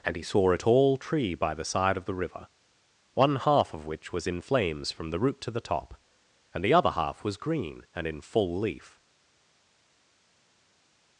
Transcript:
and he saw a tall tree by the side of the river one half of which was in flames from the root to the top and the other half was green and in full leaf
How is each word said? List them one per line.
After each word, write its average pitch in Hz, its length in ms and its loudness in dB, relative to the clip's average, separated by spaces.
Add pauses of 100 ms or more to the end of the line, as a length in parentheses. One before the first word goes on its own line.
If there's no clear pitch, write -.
and 85 120 -2
he 82 80 -8
saw 92 280 4
a 87 60 4
tall 135 420 4
tree 123 380 -2
by 78 200 -2
the 78 100 -6
side 95 320 2
of 92 80 -8
the 98 100 -4
river 90 320 -6 (680)
one 139 200 4
half 135 380 2
of 76 140 -12
which - 260 -8
was 87 140 -4
in 87 140 -4
flames 85 500 -2
from 80 200 -10
the 85 80 -4
root 127 240 -2
to 123 100 -10
the 113 100 -6
top - 380 -6 (540)
and 85 100 -4
the 110 100 2
other 165 180 4
half 76 320 -4
was 104 140 -4
green 87 460 -6 (120)
and 82 100 -6
in 76 160 -6
full 92 380 0
leaf 98 400 -8 (2250)